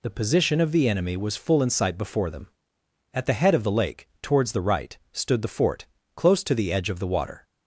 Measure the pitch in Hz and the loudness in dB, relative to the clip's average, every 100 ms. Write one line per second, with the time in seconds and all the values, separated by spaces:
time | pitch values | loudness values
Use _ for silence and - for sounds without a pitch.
0 | 117 - 107 165 170 156 160 165 127 98 | -8 -4 0 2 2 2 2 2 2 2
1 | 90 92 104 - - 160 127 - 95 90 | -2 -2 -4 -6 0 2 2 0 -2 -2
2 | 101 113 87 80 - _ _ _ _ _ | -4 -2 -2 -4 -16 _ _ _ _ _
3 | _ 131 131 110 180 160 104 104 85 - | _ -4 -2 2 2 2 2 0 -2 -6
4 | - _ - 143 127 104 92 90 - - | -20 _ 0 2 2 -2 0 -2 -4 -18
5 | _ - - 123 107 - 110 - - _ | _ -12 -2 -2 -2 0 0 0 -14 _
6 | _ - 170 190 - 120 95 95 90 90 | _ 0 2 2 0 -2 0 -2 -2 -4
7 | 92 90 65 - _ _ | -2 -2 -4 -10 _ _